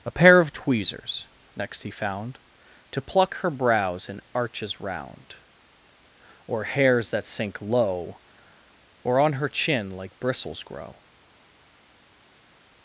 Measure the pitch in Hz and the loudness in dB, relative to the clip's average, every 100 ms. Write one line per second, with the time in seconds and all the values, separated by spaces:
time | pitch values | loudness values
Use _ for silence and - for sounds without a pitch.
0 | - - 175 180 156 - - 117 95 - | -10 6 10 10 6 -2 0 0 0 -8
1 | - - - _ _ - 101 - 107 - | -10 -10 -12 _ _ -10 -8 -8 -10 -6
2 | 104 98 113 - _ _ - - _ - | -6 -4 -8 -12 _ _ -20 -20 _ -8
3 | - 190 185 - 180 135 123 110 95 90 | 0 2 2 0 -4 0 2 4 2 -4
4 | - 101 _ 123 120 - 107 - 101 85 | -10 -14 _ -6 -4 -6 -10 -8 -8 -8
5 | 65 - - - _ _ _ _ _ _ | -10 -16 -20 -20 _ _ _ _ _ _
6 | _ _ - - - 117 104 143 135 120 | _ _ -20 -20 -8 -6 -4 2 4 4
7 | 110 110 - - 107 - 104 123 107 90 | 0 -4 -4 -4 -6 -6 0 2 2 -2
8 | 85 95 _ _ _ _ _ _ _ _ | -6 -14 _ _ _ _ _ _ _ _
9 | 123 127 151 135 147 - - 131 98 92 | 0 2 2 0 -4 -2 0 0 -2 -10
10 | 95 _ 101 - - 78 - 71 80 - | -12 _ -4 -4 -6 -10 -12 -14 -14 -18
11 | _ _ _ _ _ _ _ _ _ _ | _ _ _ _ _ _ _ _ _ _
12 | _ _ _ _ _ _ _ _ | _ _ _ _ _ _ _ _